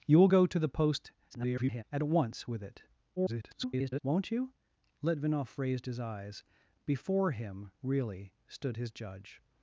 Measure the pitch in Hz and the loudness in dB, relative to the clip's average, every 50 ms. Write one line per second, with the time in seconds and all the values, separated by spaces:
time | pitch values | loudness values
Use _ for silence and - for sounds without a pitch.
0 | _ - 147 165 190 190 190 185 185 180 - 175 156 139 - - 156 151 147 - | _ 8 8 8 10 10 8 6 6 6 4 0 0 0 0 2 2 2 2 -2
1 | _ - _ _ _ _ - 117 120 123 123 127 123 131 113 120 107 _ - 143 | _ -14 _ _ _ _ -8 -4 -2 -2 0 0 0 -2 -2 -4 -10 _ -4 -2
2 | 151 147 160 170 131 113 110 - - - 117 107 104 98 - - - _ _ _ | 0 2 2 2 2 0 -4 -10 -8 -8 -6 -6 -8 -12 -14 -18 -20 _ _ _
3 | _ _ _ 180 185 180 117 117 - - - - - 254 135 131 135 131 - 143 | _ _ _ -4 -2 -2 -2 -6 -8 -10 -10 -8 -8 -4 -2 -2 -2 -2 -4 -4
4 | - 131 151 190 190 - 226 240 262 262 _ _ _ _ _ _ _ _ _ _ | -2 0 0 0 0 -2 -2 -4 -4 -4 _ _ _ _ _ _ _ _ _ _
5 | - 160 170 147 143 151 151 147 135 - - - 135 131 131 123 - 127 120 120 | -2 -2 -2 0 0 0 0 0 -2 -6 -6 -4 -2 -2 -2 -2 -4 -6 -6 -6
6 | 120 113 107 101 101 101 104 - - _ _ _ _ _ _ _ _ - 143 131 | -6 -6 -8 -8 -10 -12 -12 -14 -18 _ _ _ _ _ _ _ _ -2 -2 -2
7 | - - 190 196 190 180 127 104 113 101 95 98 101 98 _ _ - 127 139 139 | 0 0 0 2 2 0 0 -2 -6 -8 -8 -10 -12 -14 _ _ -4 0 0 0
8 | 127 110 95 92 98 95 _ _ _ _ - - - 135 113 117 120 113 _ - | 0 -2 -6 -8 -10 -14 _ _ _ _ -12 -6 -6 -4 -4 -4 -6 -6 _ -8
9 | 113 98 95 98 98 - - - _ _ _ _ | -10 -10 -10 -12 -16 -20 -20 -20 _ _ _ _